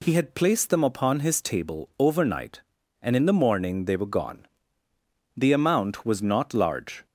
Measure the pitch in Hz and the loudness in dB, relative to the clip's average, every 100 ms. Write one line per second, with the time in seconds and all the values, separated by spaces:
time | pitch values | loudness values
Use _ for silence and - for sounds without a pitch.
0 | - 165 147 - 175 220 - 170 143 - | 2 0 0 0 0 2 0 2 0 0
1 | 131 143 156 156 - 98 78 78 - - | 0 0 0 -2 -2 -4 -4 -8 -12 0
2 | 143 156 147 73 60 - _ _ _ _ | 2 2 0 -2 -8 -18 _ _ _ _
3 | 120 127 160 196 127 101 92 92 92 92 | -2 2 2 4 2 2 -2 -4 -2 -2
4 | 101 101 65 - _ _ _ _ _ _ | -2 -4 -4 -12 _ _ _ _ _ _
5 | _ _ _ - 135 143 156 156 101 101 | _ _ _ -2 2 2 2 0 -2 -4
6 | 117 101 104 101 - 117 85 67 - - | -4 -2 0 0 0 0 0 -2 -10 -18
7 | _ | _